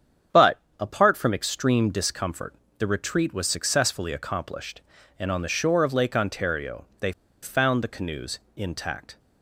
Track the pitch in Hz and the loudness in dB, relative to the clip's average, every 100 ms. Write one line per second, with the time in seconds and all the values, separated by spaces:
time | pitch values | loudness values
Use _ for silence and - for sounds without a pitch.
0 | _ _ _ - 110 - _ - 104 - | _ _ _ 6 6 4 _ -10 -8 4
1 | 208 - 127 98 - - 131 120 113 95 | 4 4 0 0 -4 0 2 4 2 0
2 | - - 92 - - _ _ _ 104 101 | -4 -4 -6 -6 -12 _ _ _ -2 -2
3 | - 170 165 95 90 - - 147 123 - | -2 -2 -2 -2 -4 -4 0 2 2 -2
4 | 85 71 - 92 80 - - - _ - | -6 -6 -4 -6 -6 -10 -10 -16 _ -20
5 | - _ 95 92 85 - 160 175 147 131 | -20 _ -2 0 -2 0 2 2 2 2
6 | 123 120 101 - 92 78 69 57 - _ | 2 2 0 -2 -2 -2 -6 -10 -16 _
7 | 98 - _ _ - - 131 127 113 - | -6 -6 _ _ -4 0 2 0 -4 -6
8 | 87 73 60 - _ - 95 80 87 - | -6 -6 -8 -12 _ -8 -6 -6 -6 -8
9 | - - _ _ | -12 -20 _ _